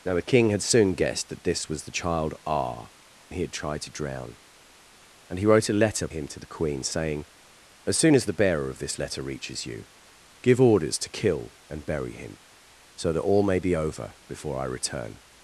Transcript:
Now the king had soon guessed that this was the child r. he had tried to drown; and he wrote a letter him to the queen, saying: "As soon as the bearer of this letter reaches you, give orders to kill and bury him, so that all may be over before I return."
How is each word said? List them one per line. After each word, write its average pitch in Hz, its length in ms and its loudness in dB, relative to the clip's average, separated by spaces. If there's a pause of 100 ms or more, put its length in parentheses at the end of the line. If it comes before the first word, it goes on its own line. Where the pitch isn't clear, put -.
Now 90 120 0
the 85 60 2
king 117 280 4
had 104 140 0
soon 98 320 4
guessed - 340 -2
that - 140 -12
this - 260 -2
was 76 140 -6
the - 80 -16
child 80 420 -2 (100)
r. 62 460 -4 (420)
he 92 100 -4
had 69 100 -6
tried 73 300 -6
to - 100 -14
drown; 65 440 -8 (960)
and 90 80 -6
he 98 80 0
wrote 110 240 6
a 104 120 4
letter 101 260 0
him 73 200 -8
to - 100 -14
the - 160 -16
queen, 73 280 -2
saying: 78 440 -4 (600)
"As 101 100 0
soon 160 180 6
as 120 120 4
the 98 120 -4
bearer 82 300 2
of 64 120 -10
this 69 180 -8
letter 71 240 -6
reaches 65 420 -10
you, 55 220 -10 (560)
give 123 180 6
orders 98 380 6
to - 180 -8
kill 71 400 -2 (120)
and 76 180 -10
bury 64 280 -6
him, 52 260 -16 (560)
so 85 160 -2
that 80 80 0
all 101 240 4
may 92 160 2
be 87 160 0
over 73 380 -4 (120)
before 69 320 -8
I 67 60 -4
return." 62 560 -8 (240)